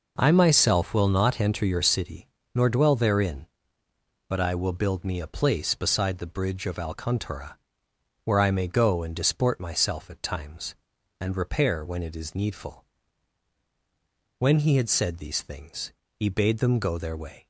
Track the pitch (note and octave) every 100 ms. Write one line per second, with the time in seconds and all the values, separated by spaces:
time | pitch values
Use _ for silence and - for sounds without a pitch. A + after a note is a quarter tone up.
0 | _ - C3+ F3+ F3 D3 - F2+ - A2
1 | G2 F#2+ A2 - G#2 G#2 G2+ F2 - -
2 | F2 D#2+ - _ _ B2 B2 A#2+ D3+ B2+
3 | A2+ G2+ F#2+ C#2+ - _ _ _ _ _
4 | _ _ _ F#2 F2+ F2+ F#2 F2 G2+ F#2
5 | G2 F2+ E2+ - D3 F#2+ - - F2+ -
6 | G2 F2+ E2 - F#2+ F#2+ G2 F2 D#2+ -
7 | - A#2+ - C#2+ C#2+ - _ _ _ _
8 | _ _ - G2+ G2+ F#2+ F2+ A#2+ A2+ F2
9 | E2 E2+ E2 - B2+ - F2 D#2+ - D#2+
10 | - E2+ - E2+ D2+ D#2 - - _ _
11 | _ _ F#2+ F#2+ F2 - C#3 E2 D#2 F2
12 | E2 D#2+ D#2+ F#2+ G#2 - - - _ _
13 | _ _ _ _ _ _ _ _ _ _
14 | _ _ _ _ B2+ D#3 D3+ C3+ A#2 -
15 | F2+ E2 D2 - - C#2+ D2 - - _
16 | _ _ G#2 F#2+ G#2 A2+ B2 B2 G2+ E2+
17 | E2 D#2+ D#2 -